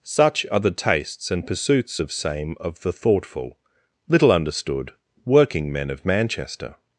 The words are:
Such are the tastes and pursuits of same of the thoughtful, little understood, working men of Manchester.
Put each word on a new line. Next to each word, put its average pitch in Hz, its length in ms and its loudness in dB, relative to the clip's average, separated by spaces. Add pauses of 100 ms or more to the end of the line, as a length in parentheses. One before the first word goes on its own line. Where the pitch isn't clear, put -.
Such - 480 2
are 104 80 2
the 101 120 2
tastes - 600 -2
and 90 140 -4
pursuits - 560 0
of 78 120 -4
same 76 480 -6
of 85 220 -8
the 90 100 -4
thoughtful, 87 680 -2 (500)
little 156 240 6
understood, 73 600 -2 (340)
working 120 460 2
men 71 180 -4
of 69 160 -8
Manchester. 92 720 -4 (240)